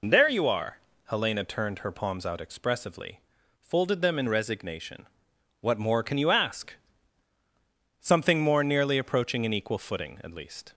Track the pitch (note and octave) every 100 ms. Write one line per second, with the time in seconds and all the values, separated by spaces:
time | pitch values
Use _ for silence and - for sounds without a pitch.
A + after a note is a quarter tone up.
0 | G#2 G3+ D4+ A#3 C#3+ F#2+ D2 - _ _
1 | - A2 A2 G#2 F#2+ - G#2+ G2 G#2 -
2 | G2+ F#2 F2+ E2 D#2+ - B2 B2 G2+ -
3 | - - _ _ _ _ _ E3+ F3+ F#3+
4 | F3+ D#3 B2 A2 A2 A2 F2 D#2+ - -
5 | - _ _ _ _ _ A2+ A2 G#2+ A#2
6 | A2 C#3 D3+ A3 C#3+ - - - _ _
7 | _ _ _ _ _ _ _ _ _ _
8 | - E3+ E3 D#3+ D3+ D3 C#3+ C#3+ C#3 C#3
9 | C3 B2+ A#2+ B2 A2+ G#2 - A2 - F#2
10 | D2 B1 E2 E2 D#2 - -